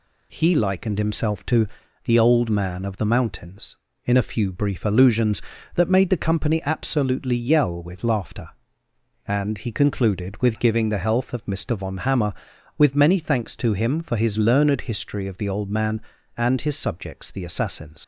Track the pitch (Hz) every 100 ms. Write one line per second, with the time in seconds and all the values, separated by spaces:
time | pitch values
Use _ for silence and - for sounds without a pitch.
0 | _ _ _ - 165 165 104 98 107 101
1 | 107 - 107 104 - 117 107 - _ _
2 | - 117 117 120 117 104 95 90 98 95
3 | 107 120 117 - 87 101 - - _ _
4 | - 123 - - 98 90 104 95 107 107
5 | 131 110 107 104 - - - - 175 185
6 | 190 180 - 165 147 160 - 139 - 151
7 | 135 131 127 123 120 156 101 85 85 92
8 | 117 107 92 - 80 _ _ _ _ _
9 | _ _ - 101 98 107 120 - 143 -
10 | 117 90 90 - 123 110 117 113 110 104
11 | 107 117 - 123 - 101 - 107 95 95
12 | 131 135 107 - - - _ - 147 143
13 | 147 185 - 131 - - 117 98 117 156
14 | - 107 113 104 107 131 151 139 - 104
15 | - 104 95 92 101 98 98 107 110 110
16 | - _ _ - 120 127 151 143 - 87
17 | 80 71 - 98 87 - 110 - 78 -